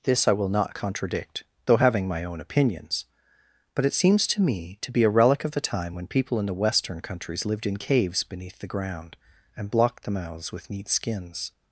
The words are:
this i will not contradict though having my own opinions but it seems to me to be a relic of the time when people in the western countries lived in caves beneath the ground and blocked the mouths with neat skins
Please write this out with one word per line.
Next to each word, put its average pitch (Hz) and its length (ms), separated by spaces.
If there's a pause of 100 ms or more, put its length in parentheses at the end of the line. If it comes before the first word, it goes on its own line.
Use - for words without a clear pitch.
this - 240
i 117 40
will 101 180
not 101 240
contradict - 680 (220)
though 117 120
having 113 300
my 85 160
own 87 180
opinions - 640 (720)
but 127 100
it 139 80
seems 202 340
to - 140
me 95 400
to - 100
be 117 120
a 110 60
relic 117 360
of 151 60
the 147 100
time 87 340
when 90 140
people 123 320
in 101 60
the 98 80
western 92 480
countries - 440
lived 104 200
in 101 120
caves 101 480
beneath 92 360
the 98 80
ground 92 480 (400)
and 101 140
blocked 117 340
the 107 80
mouths 85 400
with - 180
neat 98 180
skins 92 640 (200)